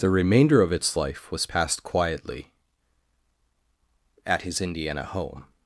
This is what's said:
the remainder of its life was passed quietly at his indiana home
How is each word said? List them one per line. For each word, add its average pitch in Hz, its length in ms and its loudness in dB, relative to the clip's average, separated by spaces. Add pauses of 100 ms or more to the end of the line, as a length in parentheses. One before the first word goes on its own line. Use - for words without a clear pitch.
the 92 80 2
remainder 107 540 6
of 85 80 0
its - 260 -2
life 71 340 -4
was 80 160 -4
passed - 400 -2
quietly - 680 -4 (1800)
at 90 160 0
his 87 180 -6
indiana 78 420 -4
home 76 440 -8 (180)